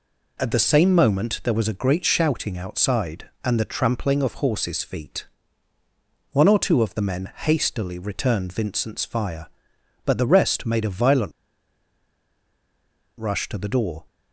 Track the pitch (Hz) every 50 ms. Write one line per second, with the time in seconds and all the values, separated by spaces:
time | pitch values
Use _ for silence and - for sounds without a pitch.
0 | _ _ _ _ _ _ _ - 131 117 - 117 - - - 151 175 190 185 180
1 | 147 113 98 95 104 117 - - - 120 107 110 107 104 101 - - 127 147 175
2 | - - - - 165 156 120 - - 110 92 90 90 92 - - - - 127 113
3 | 95 80 80 - - - _ _ - 123 120 113 107 _ - - 131 123 123 -
4 | - 139 139 143 139 120 - - - 127 107 - - 90 80 - - - - 82
5 | 76 - _ - - - _ _ _ _ _ _ _ _ _ _ _ _ _ _
6 | _ _ _ _ _ _ - 135 156 196 214 196 - - 175 123 113 101 - -
7 | 101 98 90 90 95 92 - - - 156 160 160 - - - - 98 90 90 90
8 | 90 104 101 - - 127 117 101 92 90 - - 107 104 - - - 117 107 -
9 | - - - 117 107 92 82 80 80 - _ _ _ _ _ _ _ _ _ _
10 | _ - 123 104 127 123 165 190 117 - - - - 113 117 113 104 104 92 92
11 | 120 131 143 131 107 82 - _ _ _ _ _ _ _ _ _ _ _ _ _
12 | _ _ _ _ _ _ _ _ _ _ _ _ _ _ _ _ _ _ _ _
13 | _ _ _ - 110 107 98 - - - - 95 95 101 110 127 110 90 76 78
14 | - _ _ _ _ _